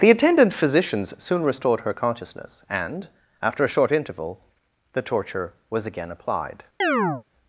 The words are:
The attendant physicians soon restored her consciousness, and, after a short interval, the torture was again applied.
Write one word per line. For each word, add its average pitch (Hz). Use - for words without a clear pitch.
The 202
attendant 269
physicians 139
soon 175
restored 127
her 104
consciousness, -
and, 101
after 113
a 131
short 131
interval, 95
the 127
torture 95
was 110
again 85
applied. 85